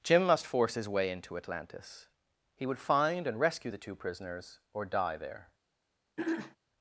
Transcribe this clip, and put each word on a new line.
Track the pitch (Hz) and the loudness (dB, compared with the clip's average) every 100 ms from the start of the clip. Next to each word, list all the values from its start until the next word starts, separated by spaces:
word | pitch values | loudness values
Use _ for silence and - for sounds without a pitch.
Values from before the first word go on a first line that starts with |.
Jim | - 170 | 6 6
must | 185 156 - | 8 4 4
force | 127 113 120 | 2 2 2
his | 104 | 0
way | 98 95 | 2 2
into | 92 - 87 | -2 -8 -10
Atlantis. | - 85 71 - - - - _ _ _ _ _ | -6 -8 -8 -14 -16 -20 -20 _ _ _ _ _
He | 131 | -4
would | 131 | -4
find | - 143 151 175 147 | 2 4 4 0 -2
and | 110 | 0
rescue | 160 - 123 | 0 0 -8
the | 101 | -8
two | - 95 | -10 -6
prisoners | 95 87 92 87 - - _ | -6 -6 -8 -10 -12 -20 _
or | 104 | -8
die | 98 101 90 78 | -2 0 0 -2
there. | 71 - - _ _ _ _ _ _ - 330 320 - _ _ _ | -8 -10 -18 _ _ _ _ _ _ -6 -4 -4 -6 _ _ _